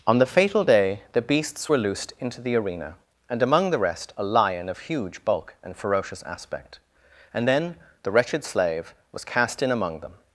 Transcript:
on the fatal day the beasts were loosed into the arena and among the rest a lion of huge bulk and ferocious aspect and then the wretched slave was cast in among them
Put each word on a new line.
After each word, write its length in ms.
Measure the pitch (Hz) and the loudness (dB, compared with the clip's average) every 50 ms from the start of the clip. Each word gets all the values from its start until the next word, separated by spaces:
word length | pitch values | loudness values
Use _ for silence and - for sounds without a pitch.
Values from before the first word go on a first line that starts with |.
| _ | _
on 100 | - 113 | 4 6
the 80 | 123 127 | 6 4
fatal 380 | - - 180 190 196 - 220 185 | 4 6 4 4 4 2 2 4
day 400 | 139 117 104 98 95 98 98 - _ - | 6 6 6 6 2 -2 -4 -10 _ -4
the 80 | 120 | -4
beasts 480 | 117 - 143 151 151 - - - - | 0 2 0 0 0 -4 -10 -10 -2
were 120 | - 151 131 | 0 0 2
loosed 340 | 107 101 98 - - - - _ | 2 0 -2 -4 -8 -12 -10 _
into 200 | 139 123 - - | -8 -8 -8 -6
the 140 | 120 123 120 | -4 -2 -2
arena 400 | 117 104 98 87 85 76 76 85 - _ _ _ _ _ _ | 0 0 -2 -6 -6 -10 -12 -12 -16 _ _ _ _ _ _
and 140 | 127 113 | 0 0
among 280 | 120 123 147 165 196 185 | 2 4 4 4 4 2
the 100 | 165 123 | 0 2
rest 320 | 98 87 82 - - - - | 0 0 -2 -6 -12 -14 -8
a 60 | - | -6
lion 460 | 104 98 110 117 107 95 92 87 87 92 | -4 2 4 4 4 4 0 -4 -6 -8
of 100 | 90 - | -8 -10
huge 460 | - - 165 143 101 87 - - _ | -6 -6 -4 -4 -4 -6 -10 -4 _
bulk 320 | 110 101 82 - - - _ - | 0 0 0 -2 -12 -20 _ -16
and 120 | 92 92 | -16 -14
ferocious 460 | - - 101 101 98 95 - 95 87 | -8 -2 0 0 0 -2 -4 -12 -12
aspect 560 | - - 87 - - _ - 69 - - - - _ _ _ _ _ _ _ - - _ - | -10 -12 -12 -12 -10 _ -10 -10 -10 -16 -20 -20 _ _ _ _ _ _ _ -20 -20 _ -6
and 140 | 110 117 123 | -2 0 2
then 260 | 131 147 165 175 165 - - - _ _ - | 2 0 0 -4 -10 -14 -20 -20 _ _ -8
the 80 | 98 | 2
wretched 320 | 98 117 127 - - 156 - | 2 2 2 2 -4 -6 -6
slave 500 | - - 104 90 85 82 82 85 - - _ _ _ | -4 0 0 0 2 0 -4 -6 -10 -18 _ _ _
was 140 | - - | -14 -14
cast 400 | - - - 127 120 120 - - | -12 -2 0 0 0 0 0 -2
in 80 | 139 127 | -2 0
among 300 | 127 113 98 85 80 78 | 0 0 -2 -4 -6 -10
them 120 | 73 67 - - _ _ | -14 -16 -18 -20 _ _